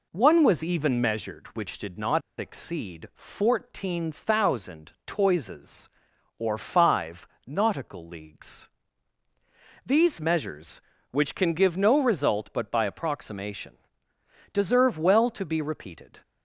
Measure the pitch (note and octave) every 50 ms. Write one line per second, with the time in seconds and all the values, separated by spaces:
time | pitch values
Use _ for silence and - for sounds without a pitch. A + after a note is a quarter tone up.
0 | _ _ - F3+ A3+ C#4+ E4 E4+ D#4 A#3+ F3 - D#3+ E3+ F3+ D#3+ C3+ C#3+ B2 A#2+
1 | A#2+ A2+ G#2+ G#2+ - G2 E2 D#2 - - _ A2+ G#2 - - - - G2 F2 G#2+
2 | G#2+ A2 C#3 E3 - _ _ - G2+ - - - - - E3+ D#3+ A2+ F#2+ E2+ D#2+
3 | D#2 - _ _ - - - - G3+ A3+ B3 - - _ - - - F#3 F3 E3+
4 | E3 D#3+ D3+ - - - G#3+ A3 G#3+ F3+ C#3 A2 - - E2 D#2 D2+ - _ _
5 | _ - - - G3 G3 F3+ E3 B2 - F2 D2 - - - - - _ _ _
6 | _ _ _ _ _ _ _ _ A2+ A2 G#2+ A2 - - - F3 E3+ D#3+ C3 G2
7 | E2 D#2+ E2+ F2 - _ _ _ _ - D3+ F3+ G#3+ A3+ F#3+ D3 - _ - F2+
8 | E2 E2+ E2+ E2 D#2 D#2 D#2 _ - - - - - _ _ _ _ _ _ _
9 | _ _ _ _ _ _ _ _ _ _ _ _ _ - - - _ - C4+ D#4
10 | E4+ E4+ - - D#3 D#3 F3 D#3+ A#2+ G2 D2+ D2 E2 - - - _ _ _ _
11 | _ _ - C#3 D3+ - - - F#3 E3+ E3 D#3 F#3+ F3+ D#3+ F#3 G3 G#3 C4 D4+
12 | C4+ B3+ G3 C3+ D3 B2 G#2+ G#2 G#2+ - _ B2 A2+ _ - A2+ A2 G2+ - -
13 | - D#3+ D3 - - - G#2+ G2 G2 G#2 G2+ - - - A#1+ _ _ _ _ _
14 | _ _ _ _ _ _ _ _ _ _ _ G3+ G3+ E3 A#3+ B3 B3+ B3+ F3 D#3
15 | D#3 F3+ G3+ A3 A#3 B3 - - F#3+ C#3+ D#3+ D#3+ D3 D3 D3+ _ - G2 E2 -
16 | C2+ B1 - - _ _ _ _